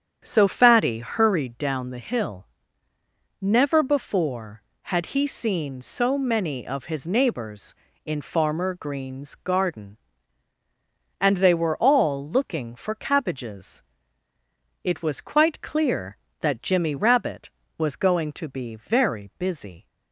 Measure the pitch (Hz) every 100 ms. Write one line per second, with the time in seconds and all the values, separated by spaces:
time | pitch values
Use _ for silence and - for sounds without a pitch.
0 | _ _ - - 196 - 247 233 151 113
1 | 117 - 220 185 127 120 143 135 123 123
2 | - 240 160 92 - _ _ _ _ _
3 | _ _ _ _ 190 226 277 320 269 294
4 | - 196 156 123 110 110 _ _ - 175
5 | 165 269 285 - 226 185 143 131 - -
6 | 247 277 262 226 175 131 - 135 - 156
7 | 160 214 269 147 110 104 - - _ _
8 | - 151 - 170 156 160 185 180 147 139
9 | 131 131 143 - - 185 190 113 101 104
10 | _ _ _ _ _ _ _ _ _ _
11 | _ _ 196 185 185 170 165 - 247 294
12 | 165 139 143 214 - 156 117 120 - 214
13 | - 277 202 143 120 101 - - _ _
14 | _ _ _ _ _ _ _ _ 185 170
15 | 160 139 - 302 320 - - 302 302 139
16 | 92 - _ _ 156 123 - 185 165 139
17 | 214 247 127 95 - _ _ - 156 -
18 | 190 175 151 - 151 131 120 110 _ 240
19 | 214 110 98 _ 185 165 98 85 _ _
20 | _